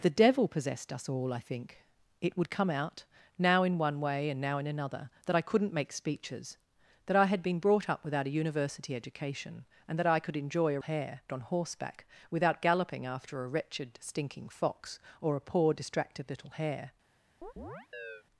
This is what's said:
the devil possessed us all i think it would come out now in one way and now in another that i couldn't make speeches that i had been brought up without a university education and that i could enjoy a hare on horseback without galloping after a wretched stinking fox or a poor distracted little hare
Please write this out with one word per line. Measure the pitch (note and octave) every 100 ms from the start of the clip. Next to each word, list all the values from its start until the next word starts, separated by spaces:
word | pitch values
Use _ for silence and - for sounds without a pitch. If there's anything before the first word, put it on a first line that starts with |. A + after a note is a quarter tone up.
the | F3+
devil | D3 A3+ C4 G3+
possessed | D#3+ C3 B2+ -
us | B2+ -
all | C3 B2+
i | A#2+
think | - B2 - - _ _ _ _
it | F3
would | - E3
come | - F#3+
out | C#3+ D3+ - - - - -
now | F3+ F#3
in | F#3 F3
one | D3+ C#3+
way | D3 C#3+ D3+
and | C3+
now | C#3 C#3+
in |
another | D3 D3 C#3 - B2+ _ -
that |
i | E3+
couldn't | - G#3+ G3+
make | D#3 C3+
speeches | - - C#3+ - A#2 A#2+ - _ _ _ _ -
that |
i | G3
had | G3 G3
been | F3 F3
brought | G3+ G#3 -
up | D3+
without | D#3 C#3+ C#3
a |
university | D3+ D#3+ D3+ C#3+ - -
education | B2+ B2 - C#3+ C#3 - A2+ B2+ _ -
and | E3
that |
i | F3 D#3+
could | - D3
enjoy | C#3+ E3+ E3
a | C#3
hare | D3 D#3 C3+ C#3 -
on | C3
horseback | A#2+ F3+ E3+ - C3 - - - -
without | E3 E3+ -
galloping | E3+ F3 F3 C3+ B2+
after | B2+ - C#3
a | B2+
wretched | D3+ - - B2+ -
stinking | - - C#3+ - -
fox | - D#3 - - - - -
or | E3 C#3+
a |
poor | - F#3 D#3
distracted | D3 - - - - -
little | C3+ C#3+
hare | - D#3 C3 C3+ _ _ _ _ _ F#4+ C5 F4 C5+ - B4 A#4 A4 _